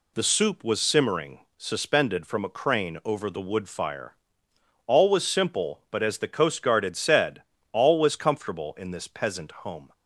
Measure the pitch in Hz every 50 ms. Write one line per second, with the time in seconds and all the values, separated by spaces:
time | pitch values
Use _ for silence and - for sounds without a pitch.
0 | _ _ _ 113 107 - - - 214 214 185 _ - 113 110 - - - - 151
1 | 139 113 92 85 73 71 65 - _ _ _ _ - - 113 - - - - 147
2 | 143 117 95 87 82 - - 107 98 95 _ - - 143 127 110 95 85 82 82
3 | _ 113 107 101 104 101 87 98 95 92 104 110 101 - - - 87 76 71 69
4 | 62 - _ _ _ _ _ _ _ _ _ _ _ _ _ _ _ - 120 151
5 | 190 202 196 180 - - - 190 190 175 - 98 87 73 73 _ _ _ - 104
6 | 110 107 101 - - - - - 156 165 - - - 131 113 107 98 92 85 -
7 | - - 156 131 104 78 71 - _ _ _ _ _ _ - 110 123 151 170 160
8 | 156 147 - - - 156 147 - - - 90 82 76 76 - - 95 92 90 85
9 | - - _ - 120 110 92 92 78 76 - - - 101 87 78 69 65 _ _
10 | _